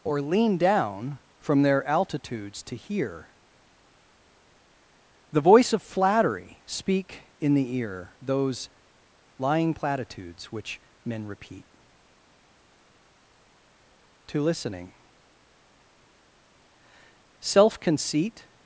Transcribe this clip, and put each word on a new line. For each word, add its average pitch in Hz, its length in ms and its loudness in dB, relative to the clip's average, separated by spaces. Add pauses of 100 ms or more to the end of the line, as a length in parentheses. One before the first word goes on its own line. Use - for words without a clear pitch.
Or 143 180 -2
lean 190 360 2
down 139 600 0 (200)
from 143 220 2
their 139 260 2
altitudes 143 760 -4
to - 120 -12
hear 110 540 -8 (2000)
The 147 100 2
voice 208 320 8
of 208 80 -2
flattery 190 840 -2
speak - 580 -6 (160)
in 143 140 2
the 131 220 0
ear 98 460 -8
Those 135 480 -4 (680)
lying 160 360 0
platitudes 120 720 -8
which - 360 -12 (240)
men 113 200 -6
repeat 98 400 -14 (2500)
To 151 140 -2
listening 107 520 -4 (2500)
Self - 400 4
Conceit? 160 680 -2 (200)